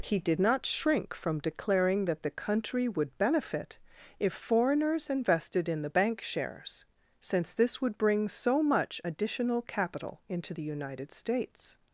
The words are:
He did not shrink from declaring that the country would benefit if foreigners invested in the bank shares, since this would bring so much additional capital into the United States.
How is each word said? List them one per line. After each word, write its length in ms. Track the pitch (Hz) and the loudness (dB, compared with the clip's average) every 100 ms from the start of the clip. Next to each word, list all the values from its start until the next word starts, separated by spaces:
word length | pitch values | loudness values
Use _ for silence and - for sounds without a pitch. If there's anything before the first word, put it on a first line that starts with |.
He 160 | - 202 | 0 0
did 220 | 170 160 | 2 2
not 260 | 196 262 | 4 2
shrink 480 | - - 311 277 - | -2 0 2 2 0
from 260 | - 170 156 | -6 -2 0
declaring 680 | 160 - - 190 185 196 | -2 -4 0 2 4 2
that 180 | 185 156 | 0 -2
the 80 | 151 | -4
country 560 | - - 214 - 247 247 | -6 -2 -2 0 -2 0
would 300 | 170 147 _ | 0 -2 _
benefit 580 | 214 311 - 151 - - - - - - | 2 2 0 -6 -6 -14 -20 -20 -20 -2
if 140 | 196 | -2
foreigners 760 | - - 226 247 294 302 320 - | -2 2 4 4 2 2 0 -2
invested 580 | 269 240 165 - 185 170 | 0 2 2 2 -2 0
in 140 | 160 | -2
the 80 | 147 | 2
bank 320 | 180 208 226 | 2 2 0
shares, 640 | - 165 127 - - - - _ _ _ | -4 -4 -4 -6 -10 -10 -10 _ _ _
since 320 | - 185 165 | -2 0 0
this 280 | - 240 - | 2 2 2
would 160 | 254 214 | -4 2
bring 320 | 214 208 214 | 2 2 0
so 340 | - 240 277 | 0 2 2
much 380 | 302 226 - - | 4 2 0 -4
additional 600 | 175 156 214 - 240 240 | -6 -4 -4 -2 0 0
capital 580 | 240 - 180 - - - _ | -2 -4 -2 -4 -8 -10 _
into 240 | 175 - | -6 -4
the 120 | 165 | -6
United 500 | 151 147 139 131 139 | -4 -4 -6 -8 -8
States. 640 | - - 247 - - - - _ | -6 -2 -2 -2 -6 -8 -8 _